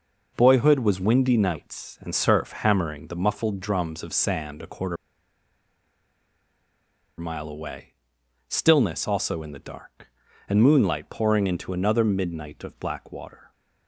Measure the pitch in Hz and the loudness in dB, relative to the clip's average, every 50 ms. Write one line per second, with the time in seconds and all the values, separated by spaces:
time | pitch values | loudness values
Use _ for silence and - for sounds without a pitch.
0 | _ _ _ _ _ _ _ - 120 127 135 123 113 151 151 135 117 107 95 90 | _ _ _ _ _ _ _ 4 6 6 6 6 6 4 4 4 2 0 0 2
1 | 92 104 117 131 131 123 123 113 101 92 82 76 _ _ - - - - - _ | 0 2 2 2 4 2 2 2 2 0 0 -4 _ _ -16 -16 -16 -16 -18 _
2 | - 87 82 - - - 110 90 - - - - - 110 104 95 85 78 76 73 | -10 -6 -6 0 2 4 4 2 2 -4 -12 0 2 4 4 4 2 -2 -4 -8
3 | 78 80 85 87 92 104 104 - - 110 101 95 87 104 101 92 87 82 80 - | -8 -8 -6 0 0 -2 0 0 -4 -4 -4 -4 -4 -2 -2 -2 -2 -4 -6 -8
4 | - 82 - - - 107 92 82 76 76 73 78 85 - - - 92 92 87 - | -10 -6 -4 -4 -2 -2 -2 -2 -4 -8 -10 -12 -14 -14 -8 -6 -4 -4 -4 -8
5 | _ _ _ _ _ _ _ _ _ _ _ _ _ _ _ _ _ _ _ _ | _ _ _ _ _ _ _ _ _ _ _ _ _ _ _ _ _ _ _ _
6 | _ _ _ _ _ _ _ _ _ _ _ _ _ _ _ _ _ _ _ _ | _ _ _ _ _ _ _ _ _ _ _ _ _ _ _ _ _ _ _ _
7 | _ _ _ - 85 85 80 78 76 78 76 76 78 76 67 67 - _ _ _ | _ _ _ -8 -8 -6 -6 -6 -8 -8 -8 -8 -8 -10 -10 -12 -14 _ _ _
8 | _ _ _ _ _ _ _ _ _ _ - - - 160 160 151 117 90 76 - | _ _ _ _ _ _ _ _ _ _ -8 0 4 4 4 4 4 0 -2 -6
9 | - - 101 95 - - 92 82 78 76 71 69 _ - 71 - - - _ _ | -4 -2 -2 -2 -2 -4 -6 -6 -6 -10 -12 -12 _ -14 -14 -14 -16 -20 _ _
10 | - _ _ _ _ _ _ _ _ - 104 104 117 139 156 143 107 90 78 76 | -20 _ _ _ _ _ _ _ _ 0 4 6 6 6 6 6 4 2 0 -4
11 | 76 _ - - 110 107 107 107 101 95 90 85 - - 92 90 92 104 107 117 | -6 _ -6 -2 0 2 2 2 2 0 -2 -4 -4 -6 -4 0 0 2 2 2
12 | 113 107 98 95 95 87 82 80 76 76 76 _ - 76 _ _ - 82 76 76 | 2 2 0 0 -2 -4 -4 -8 -10 -12 -12 _ -12 -12 _ _ -6 -6 -6 -8
13 | _ - 76 73 76 - - - - _ _ _ _ _ _ _ _ | _ -14 -12 -12 -12 -12 -16 -20 -20 _ _ _ _ _ _ _ _